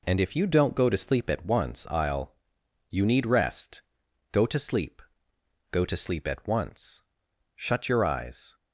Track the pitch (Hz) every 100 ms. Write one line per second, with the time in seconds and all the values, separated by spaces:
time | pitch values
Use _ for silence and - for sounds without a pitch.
0 | - 95 92 147 196 151 143 - 127 117
1 | - - - 73 87 117 65 - - 80
2 | 73 69 67 _ _ _ _ _ _ 92
3 | 101 127 113 120 65 - - - _ _
4 | _ _ _ 101 110 147 - 113 - -
5 | - _ _ _ _ _ _ 90 90 80
6 | - 82 73 67 - 110 67 - - -
7 | _ _ _ _ _ - - 120 - 120
8 | 90 67 60 - - - _